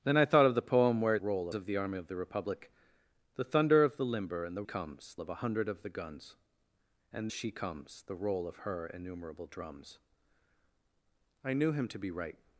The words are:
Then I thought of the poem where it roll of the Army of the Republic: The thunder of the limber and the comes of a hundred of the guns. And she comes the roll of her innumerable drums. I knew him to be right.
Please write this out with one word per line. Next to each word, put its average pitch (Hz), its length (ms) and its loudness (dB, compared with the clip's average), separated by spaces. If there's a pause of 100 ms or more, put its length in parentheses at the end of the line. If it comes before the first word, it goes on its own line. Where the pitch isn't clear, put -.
Then 139 140 4
I 151 80 8
thought 143 200 8
of 123 100 6
the 117 60 4
poem 123 400 4
where 110 140 4
it 98 80 -2
roll 95 360 -2
of 98 120 -6
the 101 100 -2
Army 98 220 -2
of 87 100 -10
the 92 80 -6
Republic: 92 560 -6 (640)
The 127 100 -4
thunder 151 380 6
of 147 140 2
the 135 100 -2
limber 90 380 -2
and 87 120 -6
the 101 80 -4
comes 82 560 -10
of 82 80 -8
a 90 80 -6
hundred 110 320 -2
of 98 140 -8
the 104 60 -10
guns. 80 480 -12 (760)
And 110 180 -6
she 110 200 -6
comes 78 560 -10
the 98 80 -8
roll 92 320 -2
of 80 100 -10
her 87 300 -6
innumerable 87 600 -10
drums. 76 520 -14 (1400)
I 131 100 0
knew 147 180 2
him 143 180 -2
to - 100 -10
be 98 120 -4
right. 82 260 -6 (220)